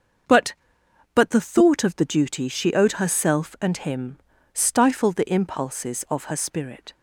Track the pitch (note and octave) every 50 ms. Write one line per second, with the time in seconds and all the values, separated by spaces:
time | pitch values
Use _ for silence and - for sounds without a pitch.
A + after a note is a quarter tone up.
0 | _ _ _ _ _ - C4 A#3 - - - _ _ _ _ _ _ _ _ _
1 | _ _ _ A#3+ A3+ - - A3+ - - - - F4 E4+ D4 - - F#3+ - -
2 | D#3 - - D#3 C#3+ C3 - - C3 B2+ - - - F3 - - G3+ G#3+ - -
3 | F#3+ F3+ - - - A3 D3+ D3+ D#3+ - - _ - F#3 F3 - - D#3 C3+ B2+
4 | B2+ B2 C3+ _ _ _ _ _ _ _ _ - - - _ - A#3+ C4 B3+ -
5 | - G#3 F3+ - - - F#3 F#3 F#3+ - - - C3+ C3 - - - B2 B2 -
6 | - _ - C#3+ - - D#3 - - - - E3+ C#3 B2+ A#2 - _ - _ _